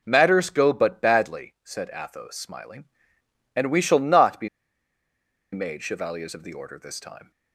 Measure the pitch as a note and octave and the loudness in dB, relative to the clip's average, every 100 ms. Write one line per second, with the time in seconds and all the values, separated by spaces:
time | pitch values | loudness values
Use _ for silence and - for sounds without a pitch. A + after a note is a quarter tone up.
0 | - C3 E3 F#3 F3+ - C#3+ C#3 A2 - | 2 4 6 4 2 2 2 4 0 2
1 | A2+ A2+ G#2 D#2+ B1+ _ - - F#2 D2+ | 2 2 0 -8 -16 _ -14 -12 -10 -10
2 | D2+ - - - - B1+ G#1 A2+ D#3 _ | -14 -14 -16 -14 -14 -14 -16 -20 -20 _
3 | _ _ _ _ _ - C3+ E3 F3 D3+ | _ _ _ _ _ -6 -2 -2 2 2
4 | C#3 E3+ A2+ - G#2 _ _ _ _ _ | 4 4 4 2 -12 _ _ _ _ _
5 | _ _ _ _ _ G2 F2+ D2+ - F#2+ | _ _ _ _ _ -8 -8 -8 -10 -8
6 | E2+ E2+ E2 E2 E2+ C#2+ C#2 C#2 C#2+ - | -6 -8 -10 -12 -14 -14 -14 -16 -14 -14
7 | - - - _ _ | -14 -20 -20 _ _